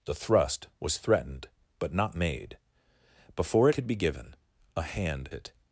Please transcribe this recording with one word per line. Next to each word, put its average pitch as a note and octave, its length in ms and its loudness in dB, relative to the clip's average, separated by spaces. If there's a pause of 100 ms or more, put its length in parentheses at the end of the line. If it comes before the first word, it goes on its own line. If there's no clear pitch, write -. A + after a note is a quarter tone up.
The C#2+ 100 -4
thrust - 520 2 (120)
was - 180 -2
threatened, C2+ 500 0 (320)
but D2+ 140 -4
not G2+ 220 0
made. E2 420 -4 (800)
Before A2+ 360 4
could C3 160 -2
be A#2+ 80 0
given, C#2+ 400 -4 (400)
a E2 60 -2
hand D#2 500 -4
it. - 220 -14 (200)